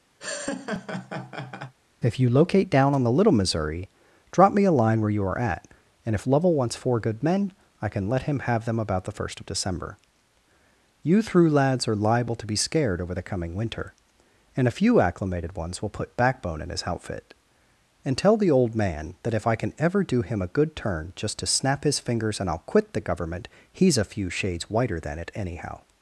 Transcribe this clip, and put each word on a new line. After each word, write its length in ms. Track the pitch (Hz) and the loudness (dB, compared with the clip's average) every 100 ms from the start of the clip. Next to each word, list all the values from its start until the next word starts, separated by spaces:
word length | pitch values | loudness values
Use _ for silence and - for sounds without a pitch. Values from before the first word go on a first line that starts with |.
| _ _ - - - - - 214 - 185 - 160 - - 131 - 135 _ _ _ | _ _ -12 -8 -8 -8 -8 -8 -8 -10 -10 -12 -10 -12 -14 -14 -16 _ _ _
If 160 | 123 - | -2 2
you 100 | 123 | 4
locate 400 | 127 175 196 185 | 4 6 4 4
down 260 | 135 139 | 4 4
on 100 | 139 | 4
the 80 | 120 | 2
Little 200 | 139 220 | 4 4
Missouri, 560 | 123 92 85 76 82 92 _ _ _ _ | 4 2 -2 -4 -6 -10 _ _ _ _
drop 200 | - 196 | 6 6
me 120 | 208 | 6
a 80 | 196 | 4
line 280 | 143 110 110 | 6 4 4
where 100 | 107 | 2
you 120 | 104 | 0
are 160 | 98 - | 0 -2
at, 300 | 120 85 - - _ _ | -2 -4 -8 -20 _ _
and 120 | - 104 | -4 -2
if 100 | 127 | 2
Lovell 260 | 139 185 | 2 4
wants 220 | 156 120 | 2 0
four 240 | - 127 120 | -2 -2 0
good 240 | 110 110 | 0 -2
men, 300 | 147 190 202 _ _ _ | 0 0 -2 _ _ _
I 60 | 110 | -4
can 220 | 107 98 | -2 -2
let 140 | 131 | -2
him 180 | - 139 | -2 -4
have 240 | - 117 | 0 -2
them 160 | 117 113 | -2 -4
about 240 | 104 95 | -2 -4
the 80 | 101 | -4
first 260 | - 92 - | -8 -10 -10
of 80 | - | -8
December. 520 | 98 98 85 - 98 _ _ _ _ _ _ _ _ _ _ | -6 -4 -6 -8 -14 _ _ _ _ _ _ _ _ _ _
You 200 | 143 202 | 2 2
through 280 | 220 180 165 | 4 4 6
lads 360 | 143 135 127 - | 4 2 0 0
are 80 | |
liable 400 | 107 104 120 120 | 0 2 2 0
to 120 | 117 107 | -6 -4
be 100 | 104 | -4
scared 440 | - 160 131 87 | -2 0 0 -2
over 140 | 87 | -4
the 80 | 90 | -6
coming 320 | - 92 85 | -6 -6 -6
winter, 400 | 90 113 - - _ _ _ _ _ _ - | -4 -6 -6 -10 _ _ _ _ _ _ 0
and 100 | 123 | 0
a 120 | - | 4
few 200 | 220 220 | 4 4
acclimated 560 | 92 - 98 90 82 | 4 0 -4 -4 -6
ones 260 | 90 82 90 | -8 -8 -6
will 100 | 104 | -8
put 260 | - - - | -8 -8 0
backbone 440 | 123 127 90 78 | 0 2 -6 -6
in 100 | 80 | -6
his 120 | 82 - | -6 -6
outfit. 480 | 85 - - _ - _ _ _ _ _ _ | -8 -8 -12 _ -20 _ _ _ _ _ _
And 140 | 139 127 | -6 2
tell 180 | 190 220 | 4 4
the 140 | 196 | 4
old 240 | 131 120 | 4 2
man 400 | 113 98 78 80 90 | 2 -2 -2 -10 -8
that 120 | 117 | -2
if 120 | 110 117 | 0 0
I 80 | |
can 180 | 113 107 - | 0 -2 -2
ever 240 | 160 202 | 0 0
do 200 | 170 123 | 0 -2
him 200 | 101 110 | -2 -4
a 60 | 92 | -2
good 260 | - 160 | 0 0
turn 380 | - 110 82 82 | -2 -4 -4 -6
just 240 | - - - | -8 -8 -6
to 80 | 92 | -4
snap 380 | - 131 143 | 0 0 0
his 160 | 151 139 | 0 -2
fingers 400 | - 117 110 - | -2 -2 -2 -2
and 80 | 95 | -4
I'll 160 | 80 - | -4 0
quit 280 | 107 107 | 0 0
the 60 | 107 | -6
government 460 | 98 87 82 87 - - _ | -4 -4 -4 -8 -12 -20 _
he's 260 | - 185 131 | 2 4 4
a 60 | |
few 260 | 98 - 92 | -2 -4 -6
shades 400 | - 98 87 - | -4 -4 -4 -2
whiter 300 | 104 127 85 | -2 -2 -4
than 200 | 78 76 | -6 -10
it, 120 | 85 117 | -10 -8
anyhow." 460 | 92 85 - - _ _ | -8 -8 -12 -14 _ _